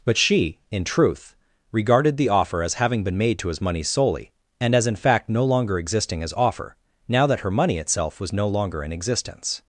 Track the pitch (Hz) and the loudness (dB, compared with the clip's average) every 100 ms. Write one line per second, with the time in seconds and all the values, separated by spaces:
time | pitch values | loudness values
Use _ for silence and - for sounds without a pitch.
0 | - 113 - 202 82 - _ 104 87 - | 0 2 2 2 0 -4 _ -6 -2 2
1 | 131 73 - _ _ _ _ 113 107 120 | 2 2 -14 _ _ _ _ -2 4 4
2 | 151 143 127 101 87 87 85 - 120 120 | 4 0 2 2 2 -2 -4 0 0 0
3 | 95 90 113 110 92 78 92 85 78 - | -2 0 0 0 -4 -2 -2 -2 -2 0
4 | 135 73 55 _ _ _ 120 123 117 107 | 0 0 -8 _ _ _ 2 2 2 0
5 | 135 113 - 113 131 127 113 92 82 107 | 2 2 2 0 2 2 0 -2 -2 -2
6 | - 82 80 80 123 - - _ _ _ | -2 -4 -6 0 0 0 -14 _ _ _
7 | - 123 139 123 98 104 175 85 78 - | -2 2 2 2 0 0 0 -2 -2 -2
8 | 78 - 95 98 104 101 98 80 73 85 | -4 -6 -6 -2 -2 -2 -2 -4 -8 -6
9 | 90 120 - - - - _ _ | -4 -4 -6 -10 -8 -8 _ _